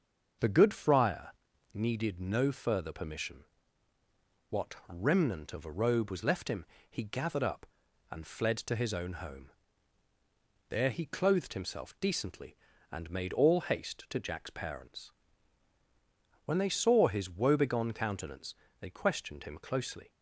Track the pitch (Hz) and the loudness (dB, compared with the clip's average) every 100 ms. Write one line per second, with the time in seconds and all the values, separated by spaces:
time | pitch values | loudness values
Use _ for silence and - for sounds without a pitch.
0 | _ _ _ _ 113 101 208 - - 139 | _ _ _ _ 4 8 6 6 4 6
1 | 113 73 71 - _ _ _ 98 117 113 | 6 0 -10 -20 _ _ _ -2 0 0
2 | 110 87 92 110 139 135 - 101 80 - | -2 -2 -2 2 0 0 0 0 -2 -6
3 | 80 76 - 64 - _ _ _ _ _ | -6 -6 -8 -10 -20 _ _ _ _ _
4 | _ _ _ _ _ 104 - - - 87 | _ _ _ _ _ -4 -4 -12 -14 -2
5 | 113 190 147 85 76 87 78 80 120 120 | 2 4 2 -2 -8 -10 -8 0 2 2
6 | 110 90 113 180 - 104 - - _ - | 0 -2 -2 -2 -2 -6 -8 -20 _ -8
7 | 104 - 160 151 117 - - _ _ _ | -6 -4 -2 0 -2 -2 -12 _ _ _
8 | _ 82 80 - 113 113 - 113 117 95 | _ -12 -12 -2 0 0 -2 -2 -2 -2
9 | 90 85 76 67 69 _ _ _ _ _ | -4 -6 -10 -12 -18 _ _ _ _ _
10 | _ _ _ _ _ _ _ 104 131 117 | _ _ _ _ _ _ _ -2 0 -2
11 | 151 - 190 190 - 101 90 78 65 - | -8 2 4 4 0 -8 -6 -8 -12 -2
12 | 196 - 95 - 69 - _ _ _ 82 | -2 -2 -6 -10 -16 -16 _ _ _ -10
13 | 85 92 92 - 147 175 - 110 - - | -4 -4 -2 4 6 4 0 -2 -2 -12
14 | - 123 - 82 - - 87 67 64 - | -6 -6 -4 -8 -8 -8 -8 -8 -12 -18
15 | - _ _ _ _ _ _ _ _ _ | -20 _ _ _ _ _ _ _ _ _
16 | _ _ _ _ - 170 196 - 233 240 | _ _ _ _ -2 0 0 2 6 8
17 | 151 101 92 87 127 147 139 120 117 110 | 6 4 -4 0 4 6 4 2 -2 -2
18 | 110 98 73 69 - - _ _ 92 - | -4 -2 -6 -10 -14 -16 _ _ -14 -2
19 | - - - 71 - 76 - 131 - - | -2 -2 -10 -12 -12 -12 -6 -4 -4 -12
20 | - _ | -16 _